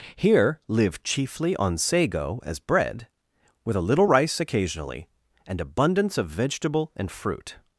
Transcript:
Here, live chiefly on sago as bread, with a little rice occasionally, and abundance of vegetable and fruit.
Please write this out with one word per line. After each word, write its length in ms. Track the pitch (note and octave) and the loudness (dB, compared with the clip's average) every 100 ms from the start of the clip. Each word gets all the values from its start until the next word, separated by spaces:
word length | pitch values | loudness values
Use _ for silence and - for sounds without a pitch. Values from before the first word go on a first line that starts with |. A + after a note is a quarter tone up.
| - | -20
Here, 440 | - F#3+ G3 G#2+ D#3 - | 0 4 6 4 0 -2
live 360 | A2 G2+ - | 2 2 0
chiefly 520 | - - C3+ - E3 | -6 -4 -4 -4 -4
on 220 | F#3 G2 E2+ | 0 0 0
sago 640 | - F3 D3 F2 C#2+ A#2 | 0 2 2 -2 -4 -6
as 160 | - D#2+ | -8 -8
bread, 480 | - F3 B1+ G#1+ - _ _ _ _ _ | -2 0 0 -6 -16 _ _ _ _ _
with 120 | - | -4
a 60 | G2 | -2
little 240 | F2 C#3+ | 2 4
rice 360 | G3+ C3 D#3 - | 6 4 2 -4
occasionally, 680 | E3 G#2+ F2+ D#2+ C#2 B1 - _ _ _ - | -2 0 -2 -4 -10 -12 -14 _ _ _ -8
and 140 | F#2 | -6
abundance 580 | D2 D2 D3+ F#3 G3+ - | -4 2 2 2 0 -2
of 100 | F2 | -4
vegetable 640 | D#2 C3+ - D#3+ D#3 D#3 - | -2 -2 -2 -2 -2 -2 -6
and 140 | G2 | -8
fruit. 460 | - G#2+ - - - _ | -4 -6 -6 -10 -20 _